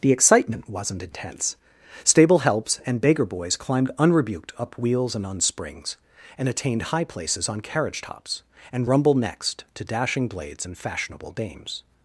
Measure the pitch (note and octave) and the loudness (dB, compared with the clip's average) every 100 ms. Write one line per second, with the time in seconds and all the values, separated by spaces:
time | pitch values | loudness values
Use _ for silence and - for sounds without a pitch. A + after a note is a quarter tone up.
0 | C#3 B2+ - A#3 - A2+ - G2 G2 F#2+ | 4 6 8 6 4 -8 -8 -8 -6 -8
1 | - - - - - - _ _ - - | -10 -12 -12 -6 -8 -8 _ _ -20 -2
2 | - - D#3+ F3+ B2 G#2+ - - - B2 | 4 8 8 6 4 0 -2 -4 -2 2
3 | C#3 D#3 G#2 F#2 F2 - - C3 C3 - | 2 2 0 -4 -6 -6 -2 0 0 4
4 | D#3+ E3 A2+ F2 - - A#2+ - A#2+ B2 | 4 4 0 -6 -10 -10 -10 -4 0 0
5 | B2+ A2 G2 F#2+ - - D#2+ - - - | 0 -4 -6 -2 -2 -2 -12 -10 -12 -14
6 | _ _ - - C3 A#2 C#3 A2+ - E3 | _ _ -20 -6 -4 -2 -2 -2 -2 -4
7 | E3+ - D#2+ - - G#2+ - D#3 A#2+ - | -4 -6 -6 -4 -4 -6 -4 -4 -4 -6
8 | - - - - _ _ - B2 B2 C3+ | -12 -14 -12 -12 _ _ -8 -4 2 4
9 | D3 C3+ A2 - - - - - - A2+ | 4 4 0 -4 -8 -8 -16 -12 -6 -2
10 | B2 C3+ B2 F#2+ D2 D2 F2+ F2+ A2 - | -2 -2 -4 -6 -10 -10 -12 -8 -8 -6
11 | - C#2+ D2+ F2 A2 - - - _ _ | -10 -10 -12 -8 -8 -8 -12 -14 _ _